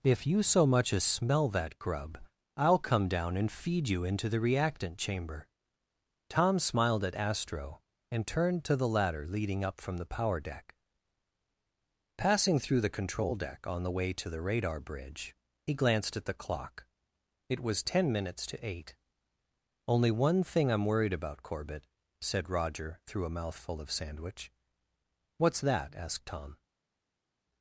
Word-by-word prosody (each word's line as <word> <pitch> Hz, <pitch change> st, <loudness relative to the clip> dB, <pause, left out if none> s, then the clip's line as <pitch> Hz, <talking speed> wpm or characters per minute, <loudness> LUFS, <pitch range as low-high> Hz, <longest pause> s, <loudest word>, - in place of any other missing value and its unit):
"If 130 Hz, -1 st, +4 dB
you 185 Hz, +9 st, +4 dB
so 185 Hz, -4 st, +7 dB
much 125 Hz, -4 st, +4 dB
as 95 Hz, -3 st, +4 dB
smell 140 Hz, -, +5 dB
that 90 Hz, -6 st, -3 dB
grub, 80 Hz, -2 st, -6 dB, 0.4 s
I'll 170 Hz, +6 st, +6 dB
come 110 Hz, -7 st, +2 dB
down 90 Hz, -1 st, -1 dB
and 105 Hz, +2 st, 0 dB
feed 170 Hz, +1 st, -2 dB
you 95 Hz, -4 st, 0 dB
into 100 Hz, +5 st, -1 dB
the 115 Hz, +1 st, +1 dB
reactant 120 Hz, -, +1 dB
chamber!" 85 Hz, -8 st, -5 dB, 0.8 s
Tom 180 Hz, +4 st, +4 dB
smiled 115 Hz, -, +3 dB
at 90 Hz, -2 st, -2 dB
Astro 105 Hz, -1 st, -3 dB, 0.3 s
and 115 Hz, -2 st, -2 dB
turned 170 Hz, -, 0 dB
to 145 Hz, -, +2 dB
the 130 Hz, -2 st, +1 dB
ladder 95 Hz, -9 st, 0 dB
leading 100 Hz, 0 st, -2 dB
up 95 Hz, -, -4 dB
from 95 Hz, -2 st, -6 dB
the 85 Hz, -, -7 dB
power 110 Hz, -2 st, -1 dB
deck. -, -, -12 dB, 1.4 s
Passing 195 Hz, -5 st, +4 dB
through 125 Hz, +1 st, +2 dB
the 105 Hz, -3 st, -1 dB
control 95 Hz, -5 st, -2 dB
deck -, -, -8 dB
on 90 Hz, 0 st, -4 dB
the 90 Hz, -, -2 dB
way 90 Hz, 0 st, -1 dB
to 90 Hz, -, -5 dB
the 80 Hz, -1 st, -7 dB
radar 95 Hz, -4 st, -1 dB
bridge, 65 Hz, -2 st, -11 dB, 0.3 s
he 150 Hz, -, 0 dB
glanced 120 Hz, -7 st, +2 dB
at -, -, -5 dB
the -, -, -4 dB
clock. -, -, -8 dB, 0.6 s
It 130 Hz, 0 st, -1 dB
was 110 Hz, -4 st, 0 dB
ten 180 Hz, -4 st, +2 dB
minutes 100 Hz, -6 st, -2 dB
to -, -, -9 dB
eight. 90 Hz, -5 st, -8 dB, 0.9 s
"Only 120 Hz, -1 st, +4 dB
one 150 Hz, +11 st, +3 dB
thing 155 Hz, -8 st, +2 dB
I'm 105 Hz, -2 st, +1 dB
worried 110 Hz, -2 st, +2 dB
about, 75 Hz, -3 st, -7 dB
Corbett," 75 Hz, -1 st, -9 dB, 0.4 s
said -, -, -1 dB
Roger 80 Hz, -1 st, -4 dB
through 95 Hz, -5 st, -4 dB
a 85 Hz, +1 st, -6 dB
mouthful 85 Hz, -1 st, -7 dB
of 75 Hz, -, -11 dB
sandwich. 80 Hz, +4 st, -5 dB, 0.9 s
"What's -, -, +3 dB
that?" -, -, 0 dB
asked -, -, -5 dB
Tom. 70 Hz, +1 st, -11 dB
105 Hz, 160 wpm, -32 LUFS, 85-125 Hz, 1.4 s, so